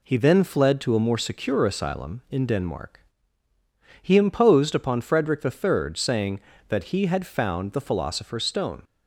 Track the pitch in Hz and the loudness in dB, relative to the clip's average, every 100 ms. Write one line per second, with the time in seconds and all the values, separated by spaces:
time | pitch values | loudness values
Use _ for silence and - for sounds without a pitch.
0 | _ 127 131 190 180 151 135 139 - 113 | _ 2 6 4 4 2 2 2 0 0
1 | 113 117 - - - 254 110 - 73 71 | 2 -2 -4 -8 -4 0 0 -2 -6 -6
2 | 69 113 _ 139 123 104 90 71 - _ | -10 -12 _ -4 -2 -2 -2 -8 -14 _
3 | _ _ _ _ _ _ _ _ _ - | _ _ _ _ _ _ _ _ _ -16
4 | - 196 202 - 233 147 147 151 - 120 | 2 4 4 4 6 6 4 -2 -2 -4
5 | - 160 151 147 131 - 202 120 73 82 | 0 0 0 -2 -4 -4 0 0 -2 -6
6 | - 117 98 98 _ - _ 104 - 185 | -2 -2 -2 -6 _ -20 _ -6 -4 -4
7 | 196 190 180 - 107 87 98 139 - 104 | -2 -2 -4 -4 -4 -4 -6 -8 -4 -4
8 | 73 - - 117 - 202 151 65 _ _ | -4 -8 -10 -8 -6 -6 -6 -10 _ _